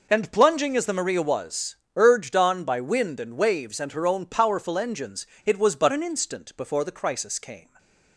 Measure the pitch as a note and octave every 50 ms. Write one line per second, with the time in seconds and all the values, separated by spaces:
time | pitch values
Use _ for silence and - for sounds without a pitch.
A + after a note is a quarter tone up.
0 | _ _ G#3 A3 G3+ - - G3+ B3 D#4 E4 C#4+ D4 C#4+ C4 A#3+ - - G3 F#3
1 | F3+ F#3+ F#3 F3+ D#3 D3 C3+ G#2+ F2+ D#2+ - - - - - _ _ _ _ -
2 | G#3+ A#3+ B3 A#3 D#3 C3 - F#3+ F3+ F3+ F#3 F#3 E3 C#3 B2+ B2 B2 C#3+ A3 C4
3 | A#3+ F3 C#3 A#2 A#2+ A2+ A#2 C3 G3+ A3+ G3 D#3 B2+ G#2+ - - D3 C#3+ - D3+
4 | E3 F3 F#3 G3 F3+ - - - A3+ A3 G3+ F3 - F3+ E3+ F3+ A3+ A#3+ A3 -
5 | C3+ G#2 G2 - - _ _ - _ G#3 G#3+ G3 G#3+ G#3 D#3+ C3+ D#3+ C#3+ C4+ D4
6 | E4 F4 D#4+ - - _ C3+ G#2 - - - - B2+ - D3+ D3 D3 - - -
7 | - E3 C3 - - G2+ - - - - A2+ F2+ E2+ _ _ _ _ _ _ _
8 | _ _ _